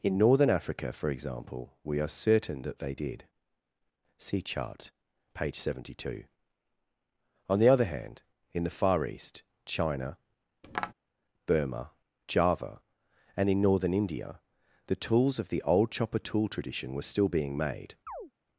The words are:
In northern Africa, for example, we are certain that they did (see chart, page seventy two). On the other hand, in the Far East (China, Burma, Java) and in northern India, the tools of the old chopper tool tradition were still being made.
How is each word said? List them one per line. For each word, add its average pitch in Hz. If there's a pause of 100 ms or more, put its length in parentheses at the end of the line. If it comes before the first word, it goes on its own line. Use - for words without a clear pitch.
In 95
northern 127
Africa, 80
for 76
example, 64
we 73
are 73
certain 82
that 69
they 69
did 67 (920)
(see -
chart, - (420)
page 76
seventy 67
two). 55 (1300)
On 101
the 113
other 127
hand, 58 (300)
in 85
the 85
Far 90
East - (220)
(China, 71 (1300)
Burma, 69 (340)
Java) 85 (520)
and 98
in 98
northern 92
India, 82 (460)
the -
tools 127
of 98
the 82
old 92
chopper 113
tool 107
tradition -
were 69
still 101
being 71
made. 65 (640)